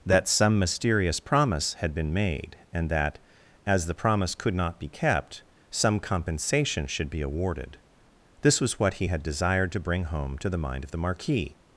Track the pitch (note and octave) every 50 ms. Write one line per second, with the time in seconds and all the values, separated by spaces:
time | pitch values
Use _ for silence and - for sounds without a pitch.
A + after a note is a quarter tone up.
0 | _ F#2+ F#2 F#2 - - - - G#2+ G#2+ G#2+ G#2 F#2 E2+ - - - A#2 A2 G#2
1 | F#2+ E2+ D2+ - _ - C#3+ C#3+ D3 B2+ F2 D2+ - - - - - E2 D2 D#2+
2 | D#2+ D2+ D#2+ G2 G#2 F#2 D2+ C2 - - - - - _ - E2+ E2 D2+ E2 D#2
3 | D2 D2 - - - _ - - - - _ _ _ G#2 G2 F#2+ E2 E2+ E2+ -
4 | - A2+ G#2+ G2+ F#2 E2+ - - - A#2 F#2 F2+ F2 E2+ E2+ - D2 C#2+ - -
5 | - D#3 A2 C#2+ - - - - - - _ _ _ _ - - - A2 G#2 G#2
6 | - - G2 F2 E2 - E2 D2 - - - D3 D3 - - - D2 C#2 - -
7 | E2 C#2 D#2+ D#2 D2 C#2 C#2+ E2+ F2+ F#2 E2 C#2 B1+ - D#2 - _ _ _ _
8 | _ _ _ _ _ _ _ - - D3 C#3+ - C3+ A#2+ - - A2 F#2+ - -
9 | F#2+ F2+ F#2 E2 - D#2 D2 D#2 F2+ F2+ F#2+ F#2 F#2+ F2 - F2+ E2 F2 F2 F#2
10 | F2+ D2+ D#2+ D2+ C#2 C2+ C#2 C#2 - G2+ F2+ E2+ D#2 C2+ B1+ C2+ C2+ - - E2
11 | E2+ F2+ F2+ - - - D3+ A2 D2+ C2+ - _ _ _ _